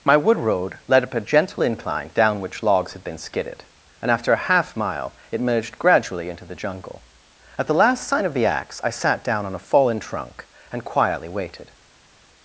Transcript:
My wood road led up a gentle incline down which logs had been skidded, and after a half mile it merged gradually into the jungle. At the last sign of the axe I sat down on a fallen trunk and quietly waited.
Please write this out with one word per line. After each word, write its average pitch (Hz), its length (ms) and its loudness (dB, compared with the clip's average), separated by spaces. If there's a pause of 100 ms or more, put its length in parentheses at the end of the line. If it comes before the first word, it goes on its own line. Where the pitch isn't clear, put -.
My 147 140 6
wood 190 200 4
road 95 400 -2 (100)
led 127 160 6
up 123 100 -10
a 117 80 0
gentle 151 400 0
incline 92 540 -2
down 107 260 4
which 92 220 -8
logs 95 300 2
had 92 100 -14
been 82 160 -8
skidded, - 460 -8 (360)
and 113 80 -2
after 120 240 2
a 107 140 0
half 180 280 2
mile 85 380 -4 (180)
it 113 80 -4
merged 117 380 -2
gradually 110 500 2
into 85 160 -10
the 87 120 -12
jungle. 95 480 -8 (560)
At 135 80 -2
the 151 80 2
last 240 320 2
sign 214 180 0
of 156 80 -2
the 120 140 2
axe - 360 -2
I 120 60 0
sat 123 340 -2
down 107 220 -2
on 95 80 -6
a 90 60 -8
fallen 127 400 2
trunk 71 480 -10 (240)
and 120 120 -6
quietly 85 460 0
waited. 92 420 -8 (720)